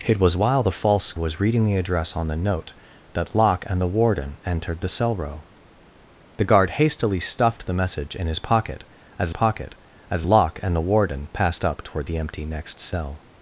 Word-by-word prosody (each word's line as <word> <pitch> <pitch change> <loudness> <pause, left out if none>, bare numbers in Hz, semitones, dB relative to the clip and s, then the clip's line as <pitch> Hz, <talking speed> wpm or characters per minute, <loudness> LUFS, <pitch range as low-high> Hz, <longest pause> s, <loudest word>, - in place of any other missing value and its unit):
It 110 -3 +2
was 90 -2 +4
while 130 +7 +3
the - - +1
false 105 -2 +3
was 80 +1 -4
reading 110 +3 +2
the 105 -2 +1
address 90 -3 0
on 80 -1 -3
the 75 - -4
note 90 0 -3 0.4
that 85 - -5
Locke 105 -4 +3
and 90 -2 -2
the 90 - +1
warden 95 -8 0
entered 85 -1 -4
the 95 - -3
cell 115 +4 +2
row. 75 -4 -9 0.9
The - - +2
guard 95 -3 +5
hastily 120 - +2
stuffed 115 +5 +1
the 90 - -3
message 90 -6 -2
in 90 -3 -4
his 80 0 -1
pocket 110 +2 -1 0.3
as 85 -1 -2
pocket 110 +5 -2 0.3
as 85 -1 -3
Locke 100 -4 +4
and 90 -4 -1
the 80 - +1
warden 85 -7 0
passed - - 0
up - - -1
toward - - -8
the 85 0 -5
empty 75 -1 -7
next 80 -1 -5
cell. 80 -3 0
90 Hz, 195 wpm, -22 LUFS, 80-105 Hz, 0.9 s, guard